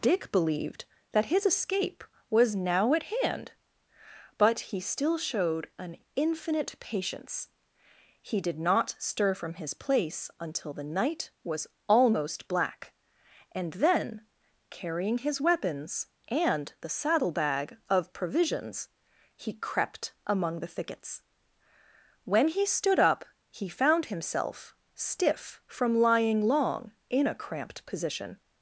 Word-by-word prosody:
Dick 370 +2 +2
believed 160 -5 0 0.3
that 215 0 +4
his 385 +5 +2
escape 390 0 +1 0.3
was 225 -1 +5
now 185 +6 +3
at 320 0 +2 0.2
hand, - - -2 0.9
but 225 +3 +4
he 195 - -2
still 290 - 0
showed 175 - -1
an 175 -2 -9 0.2
infinite 315 0 0
patience. 190 -4 -4 0.7
He 210 -4 -2
did 170 -3 -3
not 175 +4 +3
stir 200 -2 +1
from 165 -3 -7
his 155 -5 -5
place 235 - 0
until 160 -2 -5
the 145 - -8
night 195 - -1
was 160 -2 -3 0.2
almost 220 -8 +4
black, 180 -1 -2 0.6
and 175 -3 -4
then, 225 - +2 0.4
carrying 185 +7 -2
his 280 +1 -1
weapons 180 - +1 0.2
and 235 - 0
the 165 - -8
saddlebag 150 - +1
of 185 -4 +2
provisions, 310 - -1 0.5
he - - -7
crept - - -3
among 170 -5 0
the - - -6
thickets. - - -8 1.0
When - - +5
he 395 +4 +1
stood 390 0 +3
up - - +5 0.2
he 195 -4 -7
found 310 - +4
himself 175 -7 -4 0.2
stiff 365 - -1
from 230 -3 +2
lying 225 -2 +5
long 245 -3 +1 0.2
in 275 +3 +3
a - - 0
cramped - - -8
position. - - -5
215 Hz, 125 wpm, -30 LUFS, -, 1.0 s, was